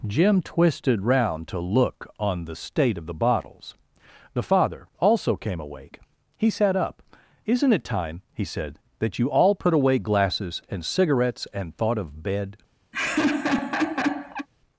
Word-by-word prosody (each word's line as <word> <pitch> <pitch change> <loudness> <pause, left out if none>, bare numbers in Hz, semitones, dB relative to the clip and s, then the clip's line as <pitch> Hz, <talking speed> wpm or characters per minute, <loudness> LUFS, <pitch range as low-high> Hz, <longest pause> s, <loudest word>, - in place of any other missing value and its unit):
Jim 180 - +4
twisted 145 - +1
round 115 -10 +1
to 90 - -5
look 100 +9 0
on 95 -5 -2
the 80 0 -9
state 120 - 0
of 85 - -9
the 85 - -7
bottles. 80 - -1 0.6
The - - -1
father - - +1
also 215 +4 +3
came 95 -6 -5
awake. 75 -1 -13 0.4
He 225 - +3
sat 205 -3 +2
up. 190 - -2 0.4
"Isn't 245 +3 +3
it 190 - +1
time," 85 +1 -4
he - - -4
said, - - -7 0.2
"that 110 -4 -2
you 120 +4 +1
all 195 +6 +5
put 175 -1 +1
away 135 -4 +4
glasses 100 -3 0
and 85 -5 -6
cigarettes 130 - +1
and 95 -5 -7
thought 115 +1 0
of 80 -6 -7
bed?" 100 +3 -4
110 Hz, 145 wpm, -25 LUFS, -, 0.6 s, all